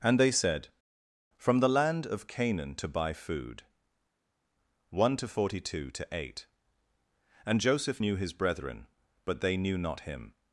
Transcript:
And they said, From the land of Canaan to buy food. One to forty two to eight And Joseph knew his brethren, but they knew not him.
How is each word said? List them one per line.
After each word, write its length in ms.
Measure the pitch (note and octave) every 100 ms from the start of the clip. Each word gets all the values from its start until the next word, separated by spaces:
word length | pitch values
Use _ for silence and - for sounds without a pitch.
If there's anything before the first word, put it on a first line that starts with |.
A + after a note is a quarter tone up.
And 160 | A2+ B2
they 120 | C3
said, 380 | B2 F#2 D2+ - _ _ _ _ _ _ _
From 220 | - B2+
the 100 | C3
land 380 | C3+ D#3 E3 C#3+
of 200 | G#2 -
Canaan 480 | - A#2+ F#2 C#2
to 120 | C#2+ F2
buy 260 | E2 D#2+
food. 500 | D#2 - D#2 A#1+ A1+ _ _ _ _ _ _ _ _ _ _ _ _ _
One 260 | F2 A#2 C3+
to 120 | A#2+
forty 380 | - G2+ F#2+ -
two 240 | E2+ C2+
to 160 | - -
eight 340 | F2 C2+ - - _ _ _ _ _ _ _ _ _
And 160 | - A2
Joseph 420 | B2 C#3+ - B2+
knew 180 | G#2+ F#2+
his 160 | F#2
brethren, 540 | - F#2 D#2+ C2+ A1 A1 _ _ _
but 180 | - F2
they 140 | F#2+
knew 220 | F#2 F#2+ F#2
not 240 | E2+ C#2+
him. 340 | - C2+ G#1 _ _